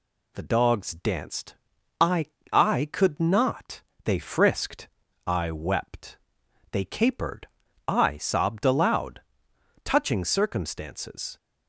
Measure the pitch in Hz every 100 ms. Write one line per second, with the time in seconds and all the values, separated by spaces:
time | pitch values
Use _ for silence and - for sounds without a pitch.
0 | _ _ _ - 80 117 120 117 - 82
1 | 110 85 - - - - _ _ _ _
2 | 170 180 - _ - 123 185 147 147 -
3 | 190 147 165 196 254 - - - _ _
4 | - 92 - - 196 - - - - _
5 | _ _ - 90 85 80 82 95 - -
6 | - - _ _ _ _ _ 98 95 -
7 | 247 - 73 - - _ _ _ - 202
8 | 104 73 - 87 95 110 131 135 196 226
9 | 65 - _ _ _ _ _ _ - 285
10 | - 101 90 - 208 - - - 76 -
11 | - - - - _ _